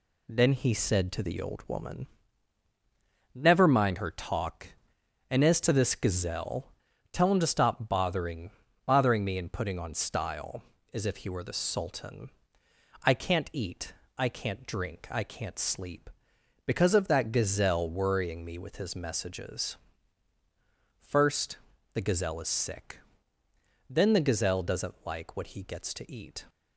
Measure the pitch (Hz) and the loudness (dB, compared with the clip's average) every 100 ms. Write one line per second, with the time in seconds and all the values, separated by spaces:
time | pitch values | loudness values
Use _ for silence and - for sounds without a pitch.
0 | _ _ - 113 127 135 131 110 - 104 | _ _ -6 4 4 4 2 0 2 2
1 | 92 - 92 90 90 - - - - - | 2 -2 -4 -4 -6 -8 -6 -6 -6 -10
2 | 135 _ _ _ _ _ _ _ _ _ | -12 _ _ _ _ _ _ _ _ _
3 | _ _ _ 127 156 175 180 120 101 95 | _ _ _ 4 6 8 8 8 4 2
4 | 92 - - 82 82 _ - - _ _ | -4 -6 -4 -2 -2 _ -20 -20 _ _
5 | _ _ _ 131 151 170 - 139 123 - | _ _ _ 4 4 4 4 4 2 2
6 | 117 90 87 82 - 131 - _ _ _ | 0 0 -2 -4 -6 -8 -10 _ _ _
7 | _ - 180 196 165 - 120 - 110 95 | _ 2 4 4 2 2 2 0 -2 0
8 | 92 92 85 82 87 _ _ _ - 139 | 0 -2 -4 -8 -14 _ _ _ 2 4
9 | 127 110 98 92 87 - 101 90 82 76 | 4 2 0 -4 -6 -6 -4 -4 -6 -6
10 | - - 82 78 - - - _ _ 110 | -4 -4 -4 -6 -10 -14 -16 _ _ -4
11 | 101 - 98 90 90 - - - 82 - | -4 -6 -8 -8 -8 -8 -6 -6 -6 -10
12 | 98 98 135 _ _ _ _ _ _ - | -14 -14 -16 _ _ _ _ _ _ -2
13 | - 131 - 170 - 151 95 - - - | 0 0 0 -2 -2 -6 -8 -8 -16 -16
14 | _ - 127 - 113 107 135 107 90 82 | _ -4 -4 -4 -8 -8 -8 -6 -6 -10
15 | - 120 104 - 98 - - - 90 98 | -8 -6 -6 -10 -10 -6 -6 -6 -8 -12
16 | - - _ _ _ _ - - 180 208 | -16 -20 _ _ _ _ -4 2 4 4
17 | 190 143 120 120 101 98 98 85 82 87 | 4 2 4 2 2 2 2 2 0 0
18 | 95 95 90 82 82 85 95 - 90 92 | 0 0 -2 -6 -10 -10 -12 -10 -8 -6
19 | 82 90 90 92 - - - - _ _ | -6 -6 -8 -10 -12 -8 -8 -8 _ _
20 | _ _ _ _ _ _ _ _ _ _ | _ _ _ _ _ _ _ _ _ _
21 | _ 143 147 - - - _ _ _ - | _ 4 4 2 -8 -10 _ _ _ -4
22 | 101 87 85 80 82 - - 82 _ - | -2 -2 -2 -6 -6 -4 -6 -10 _ -20
23 | _ _ _ _ _ _ _ _ _ 135 | _ _ _ _ _ _ _ _ _ 2
24 | 208 214 135 107 104 95 92 90 92 - | 6 6 4 4 2 2 0 -2 -4 -8
25 | 85 82 82 - 90 101 95 82 - - | -8 -8 -8 -10 -8 -10 -10 -10 -10 -12
26 | - 123 73 - - _ _ | -12 -12 -14 -16 -18 _ _